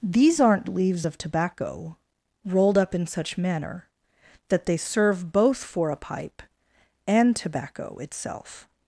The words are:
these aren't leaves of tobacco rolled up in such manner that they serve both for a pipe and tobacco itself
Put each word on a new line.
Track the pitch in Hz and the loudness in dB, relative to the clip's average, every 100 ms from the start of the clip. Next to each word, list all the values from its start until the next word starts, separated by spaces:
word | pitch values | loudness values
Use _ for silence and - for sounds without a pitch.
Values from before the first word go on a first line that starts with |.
these | 196 220 302 330 | 0 4 6 6
aren't | 240 196 - | 4 4 0
leaves | 185 185 175 | 0 0 0
of | 165 - | -4 -6
tobacco | 160 160 175 - - - 160 165 _ _ _ _ | -4 -2 -2 -4 -8 -8 -14 -16 _ _ _ _
rolled | 202 185 196 196 | -2 2 4 4
up | 185 | 2
in | 175 | -2
such | 170 - - - | -4 -4 -6 -4
manner | 180 165 143 180 _ _ _ _ _ _ _ | -2 -4 -6 -12 _ _ _ _ _ _ _
that | 180 | 0
they | - 202 | 0 -4
serve | - 220 208 185 175 | -2 0 2 0 -2
both | 196 240 254 | 2 2 0
for | - 180 160 | -6 -4 -4
a | 143 | -4
pipe | - 143 - - - _ _ _ _ _ - | -8 -12 -12 -16 -20 _ _ _ _ _ 0
and | 214 240 | 4 4
tobacco | 226 175 147 139 - - - | 2 -4 -6 -8 -12 -12 -12
itself | - - - - - - _ _ | -12 -10 -10 -10 -14 -20 _ _